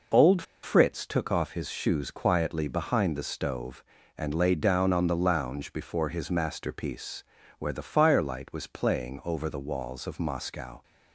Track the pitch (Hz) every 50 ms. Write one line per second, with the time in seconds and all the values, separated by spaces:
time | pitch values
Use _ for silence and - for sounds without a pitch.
0 | _ _ - 117 143 175 196 180 - _ _ _ - - - 190 113 - - -
1 | - _ - 127 - - 101 87 80 - - 85 78 - - - - 110 87 76
2 | 73 - - - - 107 90 87 82 - - 80 78 69 62 85 80 - 123 113
3 | 101 87 76 69 73 - - - 80 71 65 62 60 64 64 - _ _ _ _
4 | _ _ _ - 76 73 73 82 90 92 92 78 78 101 92 90 95 95 92 87
5 | 87 85 87 85 90 92 87 78 67 62 67 71 71 - _ - - - - 85
6 | 80 76 80 85 73 - 87 85 80 78 - - - 76 71 - - 73 60 -
7 | - - - - _ _ _ _ - - - _ - 76 69 73 73 - - 151
8 | 156 160 147 107 80 67 65 64 - - - 78 - - _ - - 117 92 67
9 | 62 62 67 69 - 82 85 73 76 78 73 71 69 73 73 67 64 62 64 65
10 | - 87 78 - 85 76 67 64 - - - 78 65 62 58 - _ _ _ _
11 | _ _